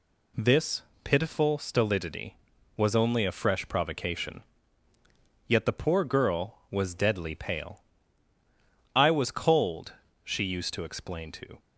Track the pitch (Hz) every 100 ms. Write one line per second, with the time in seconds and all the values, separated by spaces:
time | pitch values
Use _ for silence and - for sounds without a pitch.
0 | _ _ _ - 110 143 - - _ _
1 | - 143 156 - 151 147 - - 110 98
2 | 82 - 58 _ _ _ _ - 107 113
3 | 117 120 98 - 110 95 - 92 82 -
4 | 87 85 - - _ _ _ _ _ _
5 | _ _ _ _ - 113 - - 151 185
6 | 143 135 120 85 98 - _ 98 95 87
7 | 101 95 82 78 - 82 76 98 _ _
8 | _ _ _ _ _ _ _ _ _ -
9 | 147 156 123 - - 160 98 82 - -
10 | _ _ - - 98 90 - - 82 -
11 | - 85 80 - - - _